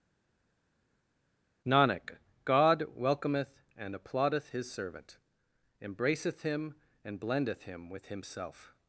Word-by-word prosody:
Nanak, 130 Hz, -7 st, +4 dB, 0.3 s
God 155 Hz, +4 st, +6 dB
welcometh 140 Hz, +1 st, 0 dB
and 100 Hz, -3 st, -9 dB
applaudeth 145 Hz, +8 st, -1 dB
His 125 Hz, 0 st, -6 dB
servant, 90 Hz, -, -10 dB, 0.6 s
embraceth 150 Hz, -, -1 dB
him 155 Hz, -1 st, -3 dB, 0.3 s
and 100 Hz, -1 st, -9 dB
blendeth 130 Hz, +5 st, -2 dB
him 85 Hz, -3 st, -13 dB
with 95 Hz, 0 st, -13 dB
Himself. 100 Hz, -2 st, -11 dB
130 Hz, 95 wpm, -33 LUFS, 105-150 Hz, 0.6 s, God